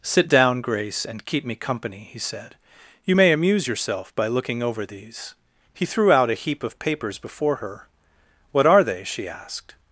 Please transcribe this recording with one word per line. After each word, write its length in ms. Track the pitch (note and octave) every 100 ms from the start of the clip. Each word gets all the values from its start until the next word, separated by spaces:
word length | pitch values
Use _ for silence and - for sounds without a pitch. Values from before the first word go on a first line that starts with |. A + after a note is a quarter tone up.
"Sit 240 | - - D#3+
down, 340 | C#3 B2+ B2
Grace, 440 | A#2+ G#2+ G#2 -
and 220 | - A2 -
keep 180 | D3
me 120 | B2+ A2
company," 520 | - A#2+ A2 G2 G#2+
he 100 | A#2
said. 360 | - - A2+ - _ - - _
"You 140 | - F#3
may 160 | F#3
amuse 340 | D#3 F3 G3+ C3+
yourself 480 | A2 - F#2+ F#2
by 140 | - A2
looking 340 | B2 B2 A#2+
over 240 | A#2+ A2+ G2+
these." 480 | G2+ A2 - - _ _ _ _
He 120 | - F3
threw 260 | - G#3
out 180 | C#3 A#2+
a 80 | A2+
heap 240 | - C#3+
of 160 | A#2 -
papers 400 | D#3 D3+ G#2+ G2
before 380 | - - D3+ C#3
her. 320 | G2+ G#2 - _ _ _ _ _ _
"What 160 | C#3+ C#3+
are 160 | G3
they?" 180 | C3 F#2
she 260 | F#2+ - F#2
asked. 460 | - - - - _ _